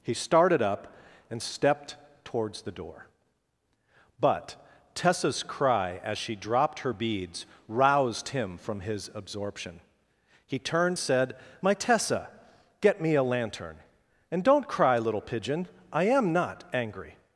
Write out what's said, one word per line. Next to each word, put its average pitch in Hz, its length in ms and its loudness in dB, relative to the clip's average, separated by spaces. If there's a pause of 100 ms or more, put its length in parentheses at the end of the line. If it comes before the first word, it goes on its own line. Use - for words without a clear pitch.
He 123 120 -4
started 170 480 4
up, 104 260 -2 (420)
and 113 120 -8
stepped - 540 0 (300)
towards 107 380 -4
the 104 80 -8
door; 85 360 -14 (1120)
but 110 360 0 (400)
Tessa's 175 480 0
cry, 98 600 0
as 107 140 -4
she - 180 -6
dropped 117 440 0
her 131 120 -2
beads, 98 560 -4 (220)
roused 131 640 2
him 98 280 -4
from 101 220 -8
his 101 340 -8
absorption. 101 680 -10 (640)
He 131 140 -6
turned 175 400 0
said, 131 360 2 (280)
"My 190 100 4
Tessa, 202 560 0 (540)
get 202 180 4
me 160 140 2
a 135 80 4
lantern; 110 560 -4 (520)
and 180 140 -2
don't 277 240 4
cry, 131 300 4
little 110 240 0
pigeon, 131 460 -4 (220)
I 151 120 0
am 220 300 2
not 147 320 -2 (100)
angry." 104 420 -6 (200)